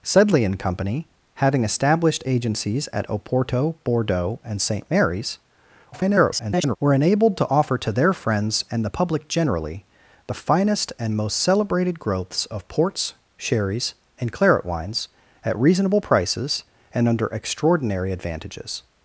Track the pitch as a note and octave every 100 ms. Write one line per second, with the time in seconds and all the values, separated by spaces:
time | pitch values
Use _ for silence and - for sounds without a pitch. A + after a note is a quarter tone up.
0 | - F#3 G#3 D#3+ G#2 F#2+ F#2+ F2+ F#2+ B2+
1 | - _ _ - C3+ C#3 G#2+ - C#3 E3
2 | E3 - C3+ B2+ A#2+ G#2 G#2+ A#2 - G#2+
3 | - G#2+ - B2+ B2+ B2 D3+ D#3+ - A#2
4 | A2 F2+ F2 A#2+ A#2 G#2 - G#2+ - F3+
5 | A#2+ F2+ - - _ _ _ _ _ -
6 | F#3+ G3+ C3 - A2 F3 D3+ G#2 C#3+ C#3
7 | D#3 G#3 A3+ - - C#3+ D3 B2+ - G#2
8 | E3 F#3 - G#2 G#2+ - - A#2 A2 -
9 | F3+ D#3 - E3+ D#3 E2+ D#2 D#2+ _ _
10 | _ _ - G#2+ - D#3 G3+ G#3 - -
11 | A2+ G#2+ G#2+ - - G3 G#3 F3+ F3+ E3+
12 | A2 F#2 F#2 - - G#2 - - F3+ -
13 | - - _ _ - A#2 G2 A2 - -
14 | _ _ A#2 - G3 C3 F2 E2 F2 A2
15 | - _ _ _ G#2+ G2 C3+ F#3 G3 G#3
16 | - A2+ F2 - C3 - - _ _ B2+
17 | A#2+ A2+ A2 A2 - - D#3 F3 B2 F#2+
18 | F#2+ F2+ F2 D#2+ - - - - _ _